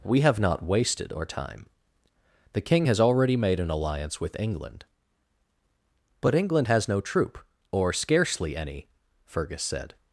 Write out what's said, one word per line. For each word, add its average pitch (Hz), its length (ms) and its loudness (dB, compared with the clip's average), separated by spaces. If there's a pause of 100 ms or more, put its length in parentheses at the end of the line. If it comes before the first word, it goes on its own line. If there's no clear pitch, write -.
We 123 180 2
have 139 180 4
not 92 240 2
wasted 98 500 -2
our 82 120 -6
time. - 420 -10 (840)
The 107 80 -2
king 170 260 2
has 110 140 4
already 127 360 4
made 95 240 2
an 85 100 -2
alliance 76 500 -4
with - 200 -6
England." 104 460 -8 (1400)
"But 131 120 4
England 160 340 2
has 113 220 2
no 98 140 0
troop, - 380 -2 (320)
or 92 220 2
scarcely 147 640 0
any," 71 340 -10 (340)
Fergus - 380 -6
said. - 320 -8 (180)